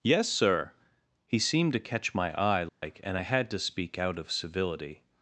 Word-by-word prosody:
Yes, - - +5
sir!' - - +3 0.6
He 115 - +2
seemed 155 +7 +3
to 115 - +2
catch 115 0 -3
my 90 -3 0
eye 100 0 +2
like, 75 -2 -10
and 95 -1 -2
I 95 - -2
had 130 +5 +1
to 100 - -3
speak 90 -2 -3
out 90 -1 -1
of 80 - -11
civility. 85 -4 -3
95 Hz, 195 wpm, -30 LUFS, 85-110 Hz, 0.6 s, Yes